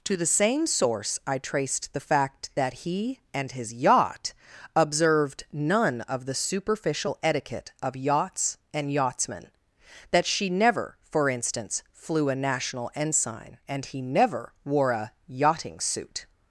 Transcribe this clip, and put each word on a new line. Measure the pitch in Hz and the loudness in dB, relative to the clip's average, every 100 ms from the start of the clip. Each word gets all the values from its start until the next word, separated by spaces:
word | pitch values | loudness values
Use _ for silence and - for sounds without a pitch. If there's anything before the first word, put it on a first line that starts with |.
To | - 185 | -4 -2
the | |
same | 170 - 208 277 | 2 4 4 2
source | 320 - 123 107 - - - | 0 2 2 0 -4 -6 -2
I | 135 | -4
traced | - 147 135 - - | -2 -2 -2 -4 -4
the | 143 | -8
fact | - 147 135 _ - | 0 2 2 _ -6
that | - 131 - | -2 -2 -4
he | 170 185 233 262 _ | -6 -4 -4 -8 _
and | 143 135 | -6 -6
his | 131 110 | -8 -10
yacht | 117 160 247 120 - - - - - - | 0 4 6 4 -4 -12 -12 -20 -20 -2
observed | 165 156 147 165 156 143 - - | 2 2 4 4 6 2 -4 -10
none | 147 147 214 202 120 | -2 2 4 2 0
of | 110 131 | -4 -6
the | 127 | -4
superficial | 131 - 196 190 214 165 147 151 - | -4 -2 -2 -2 0 0 -2 -4 -2
etiquette | 160 151 - 110 - _ | 0 0 -2 -10 -10 _
of | 135 | -6
yachts | 131 135 143 185 - - - _ | -2 2 2 0 -2 -4 -4 _
and | 151 143 | -4 -2
yachtsmen, | 143 127 - - 98 - _ _ _ - - - | 0 0 -2 -6 -6 -14 _ _ _ -20 -20 2
that | 175 | 2
she | - - 196 | 2 -2 0
never, | 180 233 175 - - | 4 4 2 -6 -12
for | _ 156 139 | _ 0 2
instance, | 123 - 127 104 - _ | 0 -4 -6 -6 -8 _
flew | _ - 160 143 | _ -2 0 2
a | |
national | 131 139 127 - 127 120 | 0 0 -2 -4 -6 -8
ensign, | 139 151 156 123 110 - 113 - | -4 0 0 -2 -6 -14 -20 -8
and | 139 | -6
he | 135 135 | -6 -8
never | 127 151 240 120 117 _ | -2 2 2 0 -10 _
wore | 139 143 135 | -2 2 2
a | 113 107 _ - | 0 -4 _ -16
"yachting | 127 147 160 - 82 | 2 2 2 -6 -6
suit". | - - - - - _ _ | -4 -4 -8 -14 -16 _ _